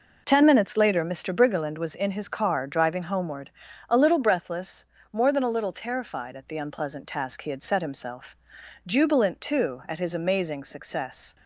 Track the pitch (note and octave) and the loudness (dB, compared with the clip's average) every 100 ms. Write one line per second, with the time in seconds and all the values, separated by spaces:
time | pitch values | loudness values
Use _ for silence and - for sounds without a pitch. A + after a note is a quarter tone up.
0 | _ _ - C#4 D4+ C4 G3 A3 G#3+ F#3 | _ _ 2 6 8 6 4 2 4 4
1 | D#3+ F3 - F3+ B3 F#3+ D3+ D#3 E3 - | 0 -4 -4 4 4 4 -4 -4 -6 -4
2 | G3+ G3 G3+ - G#3 D3 C#3 E3 D#3+ F3+ | -4 -4 -6 -2 0 0 -2 0 0 0
3 | E3+ G3 E3+ C#3 C#3 _ - - - A#3+ | -4 -4 -4 -8 -12 _ -20 -20 2 4
4 | D4+ E4 A3+ F3+ - F3 F#3 - - _ | 6 4 4 2 0 -6 -6 -8 -10 _
5 | _ G#3+ C4 C#4+ B3 A3+ G3+ - A#3 B3+ | _ 0 2 2 0 0 -4 -6 -6 -6
6 | - C#3+ B2 C3 - D#3 D3 - D3 D3 | -6 -10 -10 -14 -10 -6 -6 -6 -6 -6
7 | D3 D#3 C3 - - C3+ - G3 D#3 C#3 | -8 -6 -4 -4 -4 -4 0 0 -2 -6
8 | B2 B2 - - _ - - - F3 A#3 | -8 -10 -16 -20 _ -20 -20 -18 -2 2
9 | D4+ C#4+ G3+ - - C#4+ D#3+ B2+ - D#3+ | 4 4 2 0 -2 0 0 -4 -10 -4
10 | F3 E3+ F3 G3 E3+ C#3+ - - - E3 | -2 -2 0 0 -2 -4 -8 -8 -6 -6
11 | C3 - - - | -6 -6 -8 -8